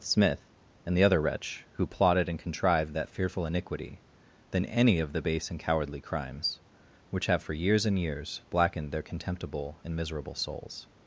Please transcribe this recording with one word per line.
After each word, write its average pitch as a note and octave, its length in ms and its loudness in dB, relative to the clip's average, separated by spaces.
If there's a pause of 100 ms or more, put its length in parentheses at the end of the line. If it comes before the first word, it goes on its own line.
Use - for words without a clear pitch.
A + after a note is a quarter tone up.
Smith, F2+ 420 2 (400)
and F2 100 0
the F#2 80 8
other F#2 160 6
wretch - 540 -4
who F#2 120 0
plotted F2+ 420 4
and E2+ 120 -4
contrived D#2+ 540 0
that D#2 160 -4
fearful F#2 360 -2
iniquity, - 560 -4 (480)
than F2+ 160 0
any A#2 340 4
of D2+ 120 -2
the D#2 100 -2
base D#2+ 300 -2
and E2 100 -8
cowardly D2 400 0
crimes C#2 600 -8 (500)
which F#2 180 -2
have F2 140 2
for D#2+ 120 -6
years G2 320 2
and G2 120 2
years D2+ 520 -4
blackened E2 420 2
'their D#2 100 -2
contemptible D2+ 840 -6
and E2 120 -4
miserable D#2 400 -4
souls. - 520 -8 (180)